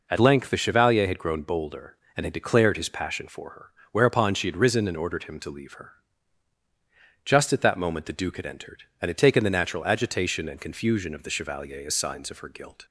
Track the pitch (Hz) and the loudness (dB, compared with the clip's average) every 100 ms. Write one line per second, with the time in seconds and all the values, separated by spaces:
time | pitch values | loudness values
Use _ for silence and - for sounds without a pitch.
0 | _ 90 123 139 - 92 - 110 120 113 | _ 6 6 6 2 -2 2 4 6 4
1 | 95 90 85 78 73 85 78 - - _ | 2 -2 -4 -4 -2 -4 -4 -10 -16 _
2 | _ - 82 80 - 120 110 85 82 - | _ -8 -6 -8 2 4 4 2 -6 -6
3 | 76 - - - - - - _ _ 104 | -8 -8 -10 -14 -16 -16 -20 _ _ 2
4 | 120 120 104 95 95 85 123 117 101 80 | 4 4 2 0 -2 2 2 2 -2 -2
5 | 85 85 - 76 80 71 69 - - _ | -4 -4 -8 -12 -12 -12 -16 -18 -20 _
6 | _ _ _ _ _ _ _ _ _ _ | _ _ _ _ _ _ _ _ _ _
7 | _ _ - 139 143 131 110 98 87 80 | _ _ 2 2 4 2 2 2 -4 -4
8 | - - 92 - 71 67 - - - _ | -8 -6 -6 -6 -12 -14 -18 -20 -20 _
9 | 87 85 139 127 104 92 85 90 82 107 | -6 4 4 6 2 0 -2 -2 -2 0
10 | 113 - 92 - 80 69 82 - 110 110 | 0 -2 -2 -4 -8 -10 -12 -2 0 0
11 | 87 76 78 - 76 71 71 69 71 - | -4 -10 -8 -8 -6 -8 -10 -12 -4 -4
12 | 73 69 - - 71 - 67 - - | -4 -8 -12 -14 -16 -16 -18 -20 -20